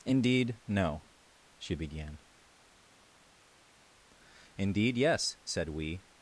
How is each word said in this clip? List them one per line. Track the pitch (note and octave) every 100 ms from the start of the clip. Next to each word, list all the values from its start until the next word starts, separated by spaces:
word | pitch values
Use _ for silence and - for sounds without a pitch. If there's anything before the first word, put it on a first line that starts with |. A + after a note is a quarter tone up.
"Indeed, | - C3 B2 B2+ B2 A2+
no" | - G2+ F2 D2+ - - - _ - -
she | -
began. | D#2 D#2 D#2 D2+ D2+ - - - - - - - - - - - - - - - - - - - - - - - -
"Indeed, | G2 G2 A#2 B2
yes," | D3 D#3 - -
said | - - D#2+
we. | D2+ D#2 F2+ - -